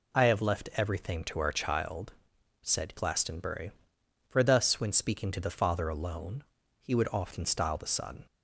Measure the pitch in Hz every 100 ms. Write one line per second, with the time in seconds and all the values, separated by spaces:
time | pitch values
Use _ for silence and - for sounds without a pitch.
0 | _ 135 120 107 107 101 - - 107 95
1 | - 82 - 80 76 76 - 76 80 82
2 | - - _ _ _ _ - - 80 -
3 | 85 80 - 82 90 82 87 - _ _
4 | _ _ _ 131 127 131 - - 110 -
5 | - 107 98 95 92 - 90 87 80 78
6 | 87 82 82 127 - _ _ _ - 117
7 | 113 107 90 - 85 - 80 78 - -
8 | - - - _